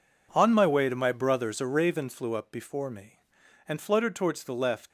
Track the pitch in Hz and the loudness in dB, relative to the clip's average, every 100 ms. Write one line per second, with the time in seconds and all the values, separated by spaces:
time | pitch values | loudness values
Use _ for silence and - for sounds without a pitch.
0 | _ _ _ 156 214 220 185 143 135 127 | _ _ _ 2 4 6 4 4 2 0
1 | 127 120 131 131 117 104 131 147 170 165 | -2 0 0 0 0 -4 -2 2 0 0
2 | 127 - 120 113 - 120 - 143 139 107 | -8 -6 -6 -6 -6 -14 -10 -8 -8 -10
3 | 107 _ _ _ _ _ - 151 - 208 | -16 _ _ _ _ _ -12 -10 0 0
4 | 226 180 180 147 - 123 127 110 - | 0 -2 -2 -2 -8 -2 -2 -2 -6